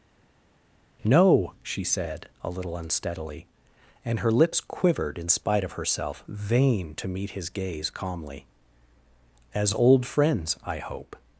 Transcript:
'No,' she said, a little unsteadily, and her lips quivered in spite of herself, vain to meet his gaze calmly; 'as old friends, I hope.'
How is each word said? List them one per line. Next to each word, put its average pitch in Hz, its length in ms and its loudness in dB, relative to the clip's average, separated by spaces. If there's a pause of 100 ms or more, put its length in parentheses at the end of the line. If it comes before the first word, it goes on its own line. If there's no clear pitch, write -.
(1040)
'No,' 135 600 6
she - 220 -6
said, 80 440 -4 (140)
a 87 80 -4
little 90 260 -6
unsteadily, 80 720 -6 (580)
and 117 140 -2
her 117 120 2
lips 139 300 4
quivered 82 560 -2
in 85 120 -6
spite 104 360 0
of 87 80 -8
herself, 76 560 -6
vain 104 680 0
to - 140 -8
meet 95 220 -4
his 92 180 -8
gaze 92 400 -6
calmly; 80 560 -8 (1080)
'as 104 180 0
old 123 320 6
friends, 143 580 0
I 82 140 -6
hope.' 69 400 -12 (220)